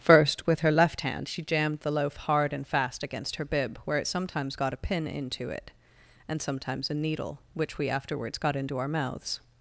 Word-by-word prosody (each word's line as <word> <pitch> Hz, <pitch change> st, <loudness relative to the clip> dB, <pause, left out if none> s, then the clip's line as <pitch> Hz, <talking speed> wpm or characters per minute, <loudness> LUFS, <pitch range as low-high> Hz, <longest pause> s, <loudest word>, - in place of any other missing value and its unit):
First, 155 Hz, -2 st, +9 dB
with 165 Hz, -1 st, +4 dB
her 155 Hz, -2 st, +6 dB
left 165 Hz, +1 st, +5 dB
hand 130 Hz, -2 st, -3 dB
she -, -, -4 dB
jammed 150 Hz, -2 st, +1 dB
the 150 Hz, -, -1 dB
loaf 145 Hz, -1 st, 0 dB
hard 150 Hz, -1 st, +2 dB
and 140 Hz, -1 st, -4 dB
fast 135 Hz, -2 st, 0 dB
against 145 Hz, -, -4 dB
her 155 Hz, -, -4 dB
bib, 140 Hz, -6 st, -1 dB
where 150 Hz, -, 0 dB
it -, -, -1 dB
sometimes 155 Hz, -7 st, -2 dB
got 135 Hz, -2 st, -1 dB
a 130 Hz, -, -16 dB
pin 170 Hz, -6 st, -1 dB
into 135 Hz, -3 st, -5 dB
it, -, -, -8 dB, 0.6 s
and 155 Hz, -1 st, -3 dB
sometimes 135 Hz, 0 st, -3 dB
a -, -, -1 dB
needle, 155 Hz, -2 st, -3 dB
which 155 Hz, -2 st, -3 dB
we 140 Hz, -2 st, 0 dB
afterwards 135 Hz, -3 st, -3 dB
got 145 Hz, -3 st, 0 dB
into 135 Hz, 0 st, -3 dB
our 130 Hz, +2 st, -1 dB
mouths. 145 Hz, -5 st, -2 dB
145 Hz, 210 wpm, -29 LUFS, 135-155 Hz, 0.6 s, First